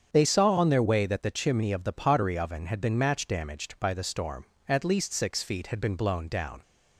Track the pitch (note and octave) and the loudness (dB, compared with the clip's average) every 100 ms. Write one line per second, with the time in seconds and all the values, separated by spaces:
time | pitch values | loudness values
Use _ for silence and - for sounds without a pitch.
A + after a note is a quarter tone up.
0 | _ D3+ D3+ - G3+ F#3 F3 C3+ A2 A2 | _ 4 4 4 4 4 4 4 4 2
1 | G2 G2 G#2+ - D3+ A#2+ A2 F#2+ F#2 - | 2 -2 -2 -2 0 2 0 -2 -4 -2
2 | C#3 C#3+ F#2+ F2 E2 D#2+ D#2+ A2 A2+ A2+ | 2 4 2 -2 -4 -6 -6 -2 0 0
3 | C#3 C#3+ - F2+ D2+ D2 - - G2 F#2 | 0 -2 -2 -4 -4 -10 -12 -4 -4 -2
4 | F2+ - E2 C2 - _ - C#3 E3+ G3 | -4 -4 -6 -8 -14 _ -2 0 2 0
5 | - - G#2 - - G2 - G#2+ A2 F2+ | -2 -4 -2 -4 -4 -6 -4 -4 -2 0
6 | G#2+ F2 D#2+ G2 D2 - _ _ _ | 0 -2 -4 -6 -6 -10 _ _ _